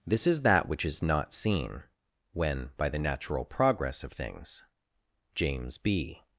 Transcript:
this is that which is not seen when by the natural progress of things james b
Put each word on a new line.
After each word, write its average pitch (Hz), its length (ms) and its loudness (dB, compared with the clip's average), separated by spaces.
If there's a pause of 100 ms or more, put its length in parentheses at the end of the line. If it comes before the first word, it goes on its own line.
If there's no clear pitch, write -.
this 104 200 2
is 165 160 2
that 101 260 6
which 78 180 -2
is 76 160 0
not 78 320 0
seen 67 500 0 (500)
when 71 440 -2
by 73 120 0
the 73 100 -2
natural 69 460 -2
progress 117 580 0
of 69 100 -10
things - 520 -8 (720)
james 65 440 -2
b 80 440 -2 (160)